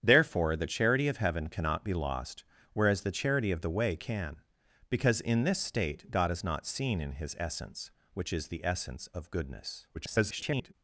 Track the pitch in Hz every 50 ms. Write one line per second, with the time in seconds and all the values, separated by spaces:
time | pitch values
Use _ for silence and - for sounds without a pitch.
0 | - 104 123 151 160 - - 95 82 80 80 80 82 113 - - 113 113 127 131
1 | 147 147 131 - 110 90 80 82 78 78 - - 82 78 78 - - 104 92 85
2 | 76 69 67 65 62 - - - _ _ - - _ _ _ 110 107 104 101 95
3 | - 98 92 - - 139 139 139 113 101 90 80 82 82 82 104 120 107 82 76
4 | - - 113 104 87 73 - - _ _ _ _ _ _ _ _ - _ 127 120
5 | - 127 113 - - - 117 117 123 170 196 - - - - 117 92 76 71 -
6 | - - - 92 87 85 87 90 - 87 78 71 - - - - 135 131 110 85
7 | 76 71 67 69 73 73 - - 85 82 - - - - - - - - _ _
8 | _ _ _ 98 90 - 92 80 - - 87 78 85 87 90 87 - - 62 -
9 | - - - 87 80 - - 87 76 69 58 52 - - - - - _ _ 85
10 | - - - 113 107 104 - - - - 147 127 - - - _